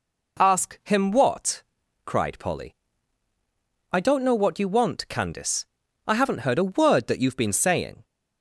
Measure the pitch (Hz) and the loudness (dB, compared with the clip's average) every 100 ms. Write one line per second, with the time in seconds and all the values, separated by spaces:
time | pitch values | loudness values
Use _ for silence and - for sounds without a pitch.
0 | _ _ _ - 190 185 - - - 202 | _ _ _ -2 0 0 -4 -12 -2 0
1 | 196 226 220 - - - _ _ _ _ | 2 2 2 0 -8 -10 _ _ _ _
2 | - 117 76 - 98 73 60 _ _ _ | -4 -2 -2 -6 -8 -8 -10 _ _ _
3 | _ _ _ _ _ _ _ _ _ 180 | _ _ _ _ _ _ _ _ _ 0
4 | 214 285 262 240 202 160 196 220 220 - | 2 2 2 2 2 0 0 2 0 -2
5 | - - 92 76 - - - _ _ _ | -8 -4 -4 -6 -6 -6 -8 _ _ _
6 | - 220 262 143 127 120 190 240 311 160 | -2 0 0 0 0 0 0 2 4 4
7 | 113 101 127 - 107 - 185 160 64 50 | 2 0 0 0 -2 2 0 0 -2 -12
8 | _ _ _ _ | _ _ _ _